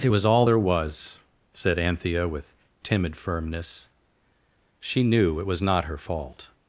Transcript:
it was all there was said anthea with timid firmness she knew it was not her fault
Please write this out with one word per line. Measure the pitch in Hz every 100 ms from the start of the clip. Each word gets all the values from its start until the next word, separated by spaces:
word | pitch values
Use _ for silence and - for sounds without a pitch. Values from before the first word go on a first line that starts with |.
it | 131
was | 104
all | 107 117
there | 120 113
was | 95 87 78 78 - - _ _ _
said | - 98 85
anthea | 85 85 90 85 87
with | 76 - _ _ _
timid | - 107 87 78
firmness | - 85 80 82 82 - - _ _ _ _ _ _ _ _ _
she | - 131
knew | 120 113 90 78
it |
was | 95 87
not | 95 92
her | 78 78
fault | - 82 67 - - _